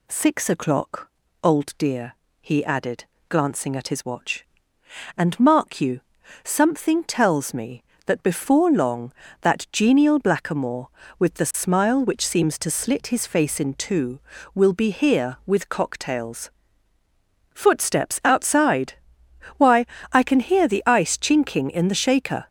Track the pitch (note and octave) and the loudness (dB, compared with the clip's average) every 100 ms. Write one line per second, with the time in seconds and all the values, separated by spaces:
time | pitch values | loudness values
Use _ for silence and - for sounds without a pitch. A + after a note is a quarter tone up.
0 | _ - D4+ - - F3 - C#3+ - - | _ -2 -2 0 -4 -4 0 -2 -2 -12
1 | - _ _ _ D3+ D3 C#3+ - D3 B2 | -16 _ _ _ 0 0 -2 -4 -4 -4
2 | A#2+ _ _ _ - D3 D3+ C3+ B2 A#2 | -10 _ _ _ -4 -2 -2 -4 -6 -12
3 | - _ _ E3 C#3+ C#3 - C3+ - C#3 | -16 _ _ -2 -2 -4 -6 -8 -6 -8
4 | - B2 - - _ _ _ _ _ - | -8 -10 -8 -10 _ _ _ _ _ -18
5 | - - F3 E3 B3+ D#4 - - C3+ B2 | -14 -2 -2 4 4 4 0 -4 -4 -4
6 | _ _ - - - - D4+ D4+ - D#4+ | _ _ -20 -18 -8 2 2 2 -2 -2
7 | - - G#3+ D3+ - C3 A2+ B2 _ _ | -2 0 2 2 -4 -8 -10 -14 _ _
8 | - - F#3+ F3 - C#4 F4 B3 B2+ A#2+ | -4 -2 -2 -4 2 4 4 4 2 -2
9 | A#2+ _ - - F3 - - - G#3+ C4+ | -10 _ -20 -4 -2 -2 -4 0 4 4
10 | D4 D4+ G#3 D#3 - D3+ B2+ B2 - _ | 4 2 2 0 -2 -6 -4 -8 -12 _
11 | - - E3+ - D#3 - - F#3 G#3 C4 | -20 -2 -2 0 -4 -2 0 2 2 0
12 | A3+ - - F#3 D#3 - E3 - - C#4 | 0 -2 -2 0 -2 -2 -6 -6 -4 -4
13 | - A#3+ - F3 D3 - C#3 C3+ - F#3 | -4 -6 -2 -2 -2 -2 -4 -6 -4 -2
14 | B2 C3 _ - - F#3+ G3 F#3 A3 - | -2 -8 _ -20 -10 2 2 2 -2 0
15 | D4 G3 B2 C3 - G3+ - - F3+ - | 2 2 -2 -8 -2 -2 -2 -6 -6 -6
16 | - B2 A#2 A#2 - _ _ _ _ _ | -6 -6 -6 -12 -16 _ _ _ _ _
17 | _ _ _ _ _ - G#4 - - D3+ | _ _ _ _ _ 2 2 2 0 -2
18 | - - F3+ E3 - G3 G3+ C3+ C3 - | -2 -2 0 0 2 2 2 0 -4 -12
19 | _ _ _ - - - C4+ A#3+ A#3+ - | _ _ _ -20 -20 2 4 4 2 -10
20 | - C4 B3+ C4+ - F#4+ D4+ G3+ - A#3+ | 0 2 4 2 4 2 2 2 2 2
21 | E3 - - D4+ C4+ D#3 C3+ F3 F3+ G3+ | 2 -4 2 2 2 -2 -2 0 0 0
22 | - C4+ - C3 - | 0 0 0 -6 -6